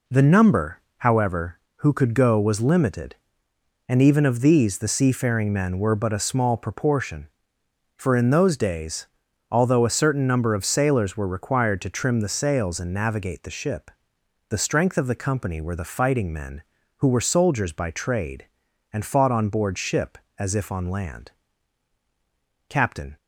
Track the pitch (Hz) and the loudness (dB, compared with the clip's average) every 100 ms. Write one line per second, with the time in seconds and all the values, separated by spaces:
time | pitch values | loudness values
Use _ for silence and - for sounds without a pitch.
0 | _ 127 139 190 226 110 76 - _ _ | _ 4 6 8 6 4 -2 -10 _ _
1 | 123 113 101 87 85 - _ _ 147 139 | 2 2 2 -2 -6 -10 _ _ 0 2
2 | 127 113 123 110 104 104 120 180 123 82 | 0 4 4 4 0 0 2 2 0 -4
3 | 64 - _ _ _ _ _ _ - 127 | -14 -16 _ _ _ _ _ _ -2 4
4 | 139 147 143 120 139 165 110 - 110 - | 4 6 2 2 4 4 2 -2 -6 0
5 | 135 123 123 117 104 101 92 92 107 107 | 0 0 -2 0 -2 -2 -2 -2 -2 0
6 | 113 104 - 131 123 117 - - 151 143 | -2 -4 -4 -2 -2 -2 -6 -4 -2 -2
7 | - 78 73 _ _ _ _ _ _ _ | -4 -12 -16 _ _ _ _ _ _ _
8 | 131 123 120 151 190 139 104 82 80 - | 0 2 4 4 4 2 -2 -4 -8 -10
9 | - _ _ _ _ 117 123 123 117 - | -14 _ _ _ _ 0 4 4 2 2
10 | 151 143 131 127 113 104 - - 147 135 | 0 2 0 0 0 -2 -2 0 2 2
11 | 98 - 95 92 - 131 113 98 92 - | 0 -4 -6 -6 -4 0 0 -2 -6 -4
12 | 131 120 104 - 143 139 95 87 87 95 | -2 -2 -2 -4 -2 0 -2 -4 -6 -4
13 | 110 107 92 78 87 - 147 90 - _ | -4 -4 -6 -10 -12 -8 -6 -6 -10 _
14 | _ _ _ _ _ 107 - 151 185 180 | _ _ _ _ _ -4 0 0 2 0
15 | 127 117 - 135 98 80 80 85 85 - | -2 -4 -2 -4 -4 -6 -6 -6 -8 -2
16 | 127 123 92 78 67 69 _ _ _ _ | 0 0 -2 -6 -10 -14 _ _ _ _
17 | 135 123 - 175 180 127 92 - 85 - | 2 2 2 2 2 0 -4 -4 -6 -6
18 | - 120 76 67 - _ _ _ _ 110 | -4 -4 -4 -10 -18 _ _ _ _ -8
19 | - 139 135 117 107 107 101 90 - 151 | -2 2 2 2 0 0 -2 -4 -4 -2
20 | 78 - _ - 98 104 - 95 90 98 | -4 -12 _ -8 -4 -4 -4 -6 -4 -6
21 | 87 58 - _ _ _ _ _ _ _ | -8 -12 -20 _ _ _ _ _ _ _
22 | _ _ _ _ _ _ _ 147 120 - | _ _ _ _ _ _ _ 0 0 -2
23 | 69 71 | -14 -14